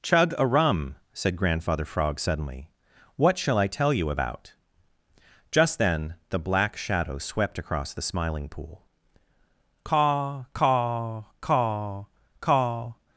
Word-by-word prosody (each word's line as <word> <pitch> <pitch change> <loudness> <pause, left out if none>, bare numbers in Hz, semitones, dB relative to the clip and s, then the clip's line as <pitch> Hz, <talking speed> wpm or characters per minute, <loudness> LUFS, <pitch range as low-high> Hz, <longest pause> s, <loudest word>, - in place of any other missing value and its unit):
"Chug 170 -1 +5
a - - +4
rum!" 125 - +3 0.2
said 95 -2 -1
Grandfather 80 -3 0
Frog 75 -1 -2
suddenly. 75 -1 -4 0.5
"What 175 +6 +4
shall 180 - +1
I 100 -1 +4
tell 145 +9 +1
you 85 - 0
about?" 70 -1 -5 1.0
Just 160 +1 +4
then 80 -1 0 0.2
the 95 - -1
black 95 +4 +1
shadow 70 - -2
swept - - -2
across - - -4
the - - -9
Smiling 80 -4 -3
Pool. - - -14 1.0
"Caw, 140 -3 +1
caw, 120 -3 +1 0.2
caw, 105 -4 0 0.3
caw!" 120 -6 +1
105 Hz, 125 wpm, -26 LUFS, -, 1.0 s, Chug